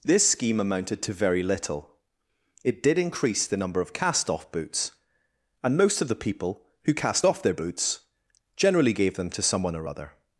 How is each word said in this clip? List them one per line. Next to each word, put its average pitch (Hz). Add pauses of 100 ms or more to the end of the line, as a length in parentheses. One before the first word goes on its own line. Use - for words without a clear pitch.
This 190
scheme 113
amounted 98
to 110
very 92
little. 90 (680)
It 123
did 160
increase 165
the 101
number 92
of 87
cast -
off 82
boots, - (720)
and 131
most 202
of 165
the 117
people - (200)
who 151
'cast 143
off' 180
their 98
boots - (560)
generally 170
gave 95
them 90
to 101
someone 90
or 80
other. 73 (280)